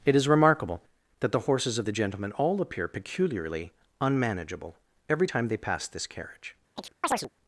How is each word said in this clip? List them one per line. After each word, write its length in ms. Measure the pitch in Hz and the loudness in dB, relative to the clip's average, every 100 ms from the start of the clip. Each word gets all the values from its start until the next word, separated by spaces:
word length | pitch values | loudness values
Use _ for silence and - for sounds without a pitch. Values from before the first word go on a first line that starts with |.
It 120 | - | 6
is 120 | 139 139 | 4 6
remarkable 540 | 151 156 - 87 85 _ _ _ _ | 8 8 6 -2 -8 _ _ _ _
that 120 | 123 | 0
the 100 | 123 | 0
horses 360 | - 131 127 113 | 2 0 0 -2
of 80 | |
the 80 | 107 | -2
gentlemen 420 | 107 101 98 101 | 0 -2 -2 -6
all 280 | - 151 202 | -2 0 0
appear 260 | 170 - 85 | -4 -4 -6
peculiarly 840 | 101 - - 185 107 80 80 87 _ _ _ | -6 -8 -2 -2 -2 -4 -6 -8 _ _ _
unmanageable 760 | 135 135 120 95 80 85 82 - _ _ - | 0 2 0 -2 -6 -10 -12 -16 _ _ -4
every 160 | 156 | 0
time 240 | 185 120 117 | 0 0 -2
they 100 | 110 | -4
pass 300 | - 87 - | -4 -6 -6
this 200 | - - | -10 -10
carriage. 500 | - - - - - _ - - _ - 233 - _ | -10 -14 -14 -20 -20 _ -16 -16 _ -2 -2 -4 _